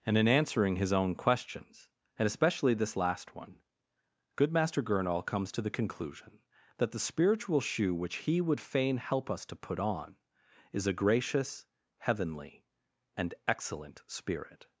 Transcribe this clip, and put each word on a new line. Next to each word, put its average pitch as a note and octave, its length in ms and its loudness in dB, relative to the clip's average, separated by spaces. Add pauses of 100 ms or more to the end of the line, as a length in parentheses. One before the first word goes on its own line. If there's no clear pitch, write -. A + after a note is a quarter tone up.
And G#2+ 120 4
in A2 100 6
answering A#2 500 4
his F#2+ 140 0
own F#2+ 240 2
questions, - 720 -4 (280)
and A2+ 80 2
especially C3+ 480 2
this G#2+ 220 -2
last F2+ 400 -2
one, D#2+ 260 -16 (720)
good D3 160 2
Master D#3+ 300 2
Gurnall F#2 440 0
comes G2 260 -2
to - 100 -4
the G#2 80 -4
conclusion - 720 -6 (360)
that A2+ 140 0
the A#2 80 -8
spiritual F3+ 640 2
shoe G2 320 0
which F2 240 -4
he E3+ 240 0
would D#3+ 180 0
fain C3 380 0
help C3+ 320 -2
us F2+ 160 -4
to - 100 -12
put - 240 -6
on F#2 360 -4 (560)
is F#2+ 160 -2
'a G2 60 2
gracious, A#2 760 0 (320)
heavenly, D#2+ 640 -4 (520)
and F2 200 -4 (120)
excellent D2+ 600 -6
spirit.' - 600 -6 (140)